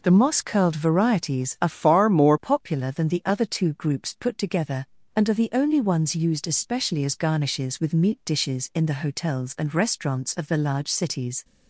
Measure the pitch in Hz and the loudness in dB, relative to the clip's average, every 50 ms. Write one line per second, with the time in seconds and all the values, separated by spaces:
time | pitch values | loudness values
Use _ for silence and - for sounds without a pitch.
0 | - 180 180 196 240 302 311 - - - - 208 185 175 156 156 156 160 160 180 | 4 6 6 6 6 4 2 -2 -6 -2 0 2 2 2 0 0 0 2 2 4
1 | 214 247 233 170 - - 135 127 127 131 - _ - 165 - - - 156 160 185 | 2 2 2 0 0 -2 -2 -2 -2 -4 -4 _ -2 -2 -2 2 4 4 6 6
2 | 208 220 196 156 143 151 147 151 - - 277 294 _ - 165 135 127 131 135 - | 4 4 4 6 6 6 4 4 2 -2 -2 -2 _ -4 -4 -2 -2 -4 -2 -2
3 | 160 151 175 175 _ 185 202 - 233 - - - 190 160 147 - - 156 143 135 | -2 0 -2 -2 _ -2 0 0 -2 -4 -2 -2 0 -2 -2 -2 -2 -2 -2 -2
4 | - - - _ - 240 233 - - 175 - 175 156 - 139 131 135 _ - - | -4 -10 -14 _ -4 -4 -4 -2 -6 -2 -2 -4 -2 -2 -4 -6 -8 _ -16 -20
5 | - _ _ 214 214 214 214 214 226 220 - 254 285 302 302 294 220 202 180 160 | -20 _ _ 0 2 2 2 0 0 0 0 0 0 2 2 2 2 2 2 2
6 | 160 151 - 160 165 165 160 151 - 165 156 - - _ 240 254 - - 180 147 | 0 0 0 0 0 0 0 -2 -4 -4 -4 -4 -4 _ -4 -4 -2 -2 -2 -2
7 | 139 139 - _ - 156 160 151 147 135 - - 135 131 - - 165 151 - 160 | -2 -2 -2 _ 0 0 0 0 0 -2 -2 -4 -4 -6 -4 -4 -2 0 2 2
8 | 175 202 214 _ _ - 156 - - 139 131 127 - - _ 170 160 151 143 135 | 2 2 0 _ _ -4 -2 -2 -2 -4 -4 -4 -6 -6 _ -2 0 0 0 -2
9 | 160 147 139 - - 170 135 131 127 131 - - 160 147 156 160 208 240 - - | -4 -6 -6 -4 -4 -2 -2 -2 -4 -6 -6 -4 -4 -2 0 0 0 0 -4 -4
10 | - 147 131 131 131 - - - 151 - 170 151 147 143 135 139 147 - - - | -4 -4 -2 -2 -4 -6 -6 -6 -4 -2 -2 0 0 0 -2 -2 -4 -4 -4 -4
11 | 180 156 - 131 123 123 123 - - _ _ _ _ | -4 -4 -4 -4 -6 -6 -6 -8 -10 _ _ _ _